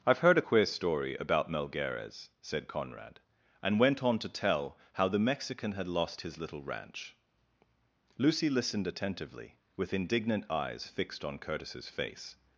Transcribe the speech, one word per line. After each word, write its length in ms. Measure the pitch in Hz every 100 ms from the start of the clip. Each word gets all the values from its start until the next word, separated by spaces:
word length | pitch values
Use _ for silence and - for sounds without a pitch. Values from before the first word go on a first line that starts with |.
"I've 140 | - -
heard 180 | 170 170
a 20 |
queer 260 | - 113
story 520 | 98 - 90 76 67 65
about 340 | - 80 -
Melgares," 760 | 78 71 73 69 58 55 - - _
said 280 | - 76 64
Conrad, 500 | 78 65 55 55 - _ _ _ _
and 200 | 95 107
went 200 | 127 135
on 160 | 123 110
to 80 | 98
tell 480 | - 104 78 69 - -
how 160 | - 95
the 100 | 101
Mexican 540 | 113 143 - 127 110
had 160 | 98 90
lost 320 | 85 82 -
his 180 | 87 76
little 240 | 80 76
ranch. 540 | 69 57 - - - _ _ _ _ _ _ _ _ _ _ -
Lucy 320 | 139 156 156
listened 380 | 127 117 104 90
attentively, 680 | - 98 90 73 62 57 _ _
with 180 | - 95
indignant 520 | 95 87 117 110 107 -
eyes 380 | 78 67 58 -
fixed 380 | - 92 -
on 140 | 76 71
Curtis's 500 | - 76 69 - -
face. 480 | - 62 - - - _